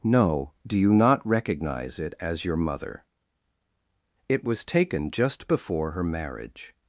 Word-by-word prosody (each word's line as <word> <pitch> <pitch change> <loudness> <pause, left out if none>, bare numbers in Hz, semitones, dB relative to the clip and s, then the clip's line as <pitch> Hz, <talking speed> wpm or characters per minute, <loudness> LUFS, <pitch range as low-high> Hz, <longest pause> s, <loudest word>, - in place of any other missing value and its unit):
"No. 90 - +3
Do 105 - -2
you 100 +1 +5
not 115 +6 +6
recognize 75 - -2
it - - -5
as 80 0 -4
your 85 -3 -2
mother? 80 -4 -4 1.2
It 135 +1 +1
was 115 -3 -2
taken 170 - +1
just 125 +2 -1
before 80 0 -1
her 90 +2 -4
marriage. 80 -5 -7
85 Hz, 140 wpm, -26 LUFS, 80-115 Hz, 1.2 s, not